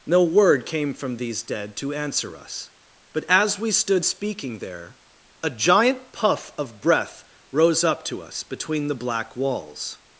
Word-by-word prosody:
No 180 +2 +5
word 175 - +5
came 150 -3 -2
from 130 -3 -6
these 115 -2 -4
dead 105 -2 -7
to 140 +5 -4
answer 150 -1 -3
us. - - -10 0.4
But 155 - -3
as 200 +2 +5
we 225 0 -2
stood 190 -3 +3
speaking 200 - -2
there, 85 -3 -12 0.5
a 160 - +1
giant 215 - +3
puff 215 -3 0
of 115 -8 -7
breath - - +1 0.3
rose 165 +3 +4
up 160 -2 +1
to - - -5
us - - -7
between 150 -2 -4
the 145 - -2
black 120 -2 -5
walls. 130 - -5
150 Hz, 165 wpm, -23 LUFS, 120-185 Hz, 0.5 s, No